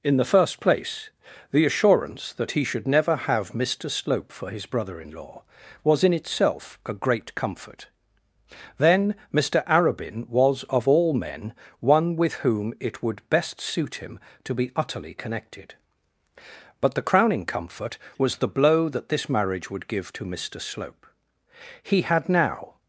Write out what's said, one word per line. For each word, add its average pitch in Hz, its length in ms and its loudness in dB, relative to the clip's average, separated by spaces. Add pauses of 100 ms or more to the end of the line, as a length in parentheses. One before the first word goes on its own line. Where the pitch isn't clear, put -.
In 143 140 4
the 127 80 2
first 180 340 4
place, - 520 0 (400)
the 156 140 4
assurance - 680 2
that 113 180 -4
he 147 120 0
should 113 240 -4
never 151 280 2
have 117 380 -2
Mister 131 340 -4
Slope - 440 -4
for - 180 -10
his 101 160 -10
brother 95 340 -4
in 78 120 -14
law - 320 -14 (400)
was 151 200 4
in 185 80 6
itself - 760 -2
a 117 60 -6
great 113 420 -2
comfort. - 520 -8 (920)
Then 190 340 4 (180)
Mister 147 360 2
Arabin 117 600 0
was, 127 440 2
of 123 160 2
all 160 260 4
men, 87 400 -4 (280)
one 156 340 4
with 160 200 0
whom 110 440 0
it - 240 -6
would 113 260 -4
best - 320 -2
suit - 340 -6
him 82 240 -12 (240)
to 127 120 -4
be 123 200 -2
utterly 101 380 -6
connected. - 600 -10 (1040)
But 139 140 2
the - 120 -2
crowning 185 380 4
comfort - 540 -8 (180)
was 131 200 0
the 123 100 0
blow 156 400 2
that 127 220 -6
this - 180 -4
marriage 95 420 -2
would 98 180 -8
give 98 260 -6
to 104 120 -10
Mister 90 340 -8
Slope. - 480 -12 (760)
He 196 200 2
had 165 260 0
now 170 460 0 (120)